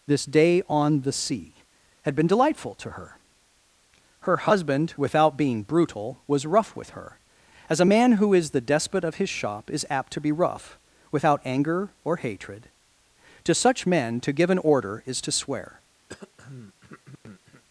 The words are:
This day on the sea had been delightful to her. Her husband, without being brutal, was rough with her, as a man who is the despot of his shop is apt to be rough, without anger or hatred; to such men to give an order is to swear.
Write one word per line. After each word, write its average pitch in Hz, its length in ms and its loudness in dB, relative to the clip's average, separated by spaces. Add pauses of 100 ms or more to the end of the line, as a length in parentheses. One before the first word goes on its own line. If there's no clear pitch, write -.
This 143 180 0
day 165 420 4
on 147 340 2
the 131 100 -2
sea - 420 -6 (500)
had 143 120 -4
been 156 120 2
delightful 226 480 0
to - 160 -12
her. 87 280 -16 (1000)
Her - 160 0
husband, 160 600 0
without 147 400 2
being 123 260 0
brutal, 127 640 -2
was 143 200 0
rough 196 300 0
with 117 140 -14
her, - 280 -18 (500)
as 160 120 0
a 180 100 6
man 233 240 6
who 202 220 4
is 165 160 2
the 139 100 0
despot 151 440 -2
of 160 120 -6
his 190 120 -2
shop 104 420 -8
is 147 180 -6
apt 135 240 -6
to 156 80 -6
be 151 100 0
rough, 151 460 -4 (340)
without 147 340 2
anger 151 460 -2 (120)
or 165 140 -4
hatred; 107 520 -12 (760)
to - 100 4
such - 320 2
men 123 340 0
to - 120 -4
give 170 180 2
an 185 80 4
order 120 460 2
is 127 160 -8
to 151 100 -8
swear. - 500 -6 (1900)